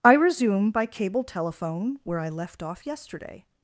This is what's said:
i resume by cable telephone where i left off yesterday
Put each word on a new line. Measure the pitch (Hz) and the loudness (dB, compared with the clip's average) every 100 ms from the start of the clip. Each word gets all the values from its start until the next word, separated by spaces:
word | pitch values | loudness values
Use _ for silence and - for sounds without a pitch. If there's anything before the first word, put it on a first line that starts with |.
i | 240 | 8
resume | 285 349 320 233 196 214 | 8 6 2 2 2 0
by | 226 226 | 0 -4
cable | - 196 233 | -4 -4 -4
telephone | 254 180 165 - 165 165 226 277 | -6 -6 -6 -4 -6 -4 -6 -6
where | - 170 | -6 -4
i | 160 | -4
left | 160 175 - | -6 -10 -10
off | 160 175 | -12 -10
yesterday | 285 302 - 175 - - _ _ | -10 -10 -12 -14 -14 -18 _ _